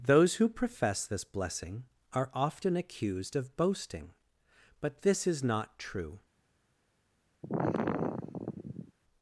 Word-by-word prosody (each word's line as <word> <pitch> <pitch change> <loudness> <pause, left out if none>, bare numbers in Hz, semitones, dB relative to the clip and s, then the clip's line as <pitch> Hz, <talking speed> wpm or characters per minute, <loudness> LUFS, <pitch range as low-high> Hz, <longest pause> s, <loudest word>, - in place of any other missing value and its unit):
Those 155 +7 +9
who 225 +1 +6
profess 230 - 0
this - - -4
blessing 105 +9 -5 0.3
are 130 0 +1
often 160 +7 +1
accused 105 - -4
of 130 -1 -2
boasting. 170 - 0 0.7
But 150 0 -4
this 200 -1 +4
is 155 -6 +1
not 110 -2 0
true. 90 -7 -7
140 Hz, 100 wpm, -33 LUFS, 110-180 Hz, 0.7 s, Those